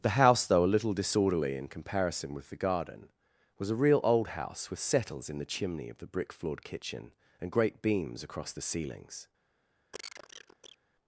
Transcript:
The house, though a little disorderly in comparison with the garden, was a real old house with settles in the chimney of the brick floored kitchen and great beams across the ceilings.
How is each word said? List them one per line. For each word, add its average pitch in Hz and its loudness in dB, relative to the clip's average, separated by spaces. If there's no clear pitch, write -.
The 113 2
house, 123 8
though 90 8
a 95 4
little 107 2
disorderly 90 2
in 67 -6
comparison 85 -4
with 71 -10
the - -12
garden, 90 -4
was 98 -2
a 110 0
real 143 4
old 117 4
house - -8
with 92 -6
settles 78 -2
in 73 -6
the 71 -6
chimney 80 -4
of 57 -16
the - -12
brick - -6
floored 73 -6
kitchen - -10
and 87 -8
great 113 0
beams 87 -2
across - -10
the - -12
ceilings. 65 -8